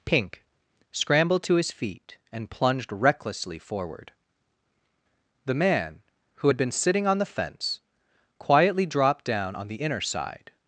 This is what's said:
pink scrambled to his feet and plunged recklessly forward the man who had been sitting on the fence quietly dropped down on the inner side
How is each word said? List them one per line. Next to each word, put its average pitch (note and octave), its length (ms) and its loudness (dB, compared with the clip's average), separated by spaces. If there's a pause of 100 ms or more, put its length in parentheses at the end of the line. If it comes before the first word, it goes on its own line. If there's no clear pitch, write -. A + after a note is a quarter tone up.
pink A2 400 -2 (480)
scrambled E3+ 520 2
to F3+ 120 2
his E3+ 160 0
feet - 460 -10 (140)
and A2+ 180 -10
plunged B2+ 420 0
recklessly G2+ 680 0
forward F#2 520 -8 (1300)
the C3 80 0
man B2 480 0 (340)
who - 140 2
had C3+ 100 4
been B2+ 140 -2
sitting G3+ 360 0
on G3 120 2
the G3+ 60 0
fence - 560 -8 (580)
quietly F#3 480 4
dropped C#3+ 380 2
down G2+ 320 -2
on G2+ 140 -10
the A2 80 -8
inner C3 260 -4
side - 520 -8 (160)